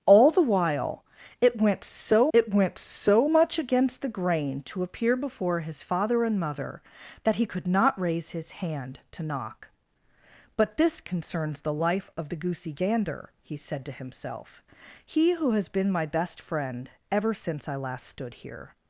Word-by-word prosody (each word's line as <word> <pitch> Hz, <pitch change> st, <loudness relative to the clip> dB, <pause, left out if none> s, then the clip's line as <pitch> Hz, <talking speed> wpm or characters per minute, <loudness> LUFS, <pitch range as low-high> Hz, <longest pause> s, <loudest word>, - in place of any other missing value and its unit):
All 220 Hz, +9 st, +10 dB
the 365 Hz, -, +5 dB
while 180 Hz, -, +1 dB, 0.4 s
it 240 Hz, -3 st, +4 dB
went 210 Hz, -3 st, +3 dB
so 235 Hz, +7 st, +3 dB
it 225 Hz, -3 st, +4 dB
went 195 Hz, -3 st, +3 dB
so 225 Hz, +8 st, +3 dB
much 325 Hz, +1 st, +5 dB
against 255 Hz, -3 st, +1 dB
the 275 Hz, -, -2 dB
grain 165 Hz, -, -2 dB
to 185 Hz, -, -6 dB
appear 230 Hz, +7 st, 0 dB
before 220 Hz, -11 st, -2 dB
his 155 Hz, -3 st, -8 dB
father 215 Hz, +6 st, +1 dB
and 220 Hz, -4 st, 0 dB
mother 150 Hz, -4 st, -5 dB, 0.4 s
that 220 Hz, -1 st, +3 dB
he 235 Hz, -, +1 dB
could 185 Hz, -2 st, -7 dB
not 195 Hz, +4 st, +4 dB
raise 170 Hz, -2 st, -2 dB
his 165 Hz, -1 st, -8 dB
hand 145 Hz, -7 st, -7 dB
to -, -, -9 dB
knock. 140 Hz, -8 st, -7 dB, 0.8 s
"But 215 Hz, -1 st, +1 dB
this 325 Hz, 0 st, +2 dB
concerns 160 Hz, -4 st, -4 dB
the 150 Hz, 0 st, -3 dB
life 170 Hz, +5 st, -1 dB
of 160 Hz, -3 st, -7 dB
the 175 Hz, -, -5 dB
goosey 170 Hz, -1 st, -5 dB
gander," 200 Hz, +8 st, -2 dB
he 150 Hz, -, -9 dB
said 145 Hz, -2 st, -7 dB
to 140 Hz, -, -8 dB
himself 130 Hz, 0 st, -11 dB, 0.4 s
"he 330 Hz, +3 st, +3 dB
who 310 Hz, -8 st, 0 dB
has 210 Hz, -3 st, 0 dB
been 195 Hz, 0 st, 0 dB
my 165 Hz, -3 st, 0 dB
best 165 Hz, +3 st, -3 dB
friend 135 Hz, -6 st, -5 dB, 0.2 s
ever 215 Hz, +2 st, +1 dB
since 165 Hz, -7 st, -6 dB
I 140 Hz, -, -4 dB
last 130 Hz, -2 st, -6 dB
stood 125 Hz, -4 st, -10 dB
here." -, -, -14 dB
180 Hz, 175 wpm, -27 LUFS, 155-230 Hz, 0.8 s, All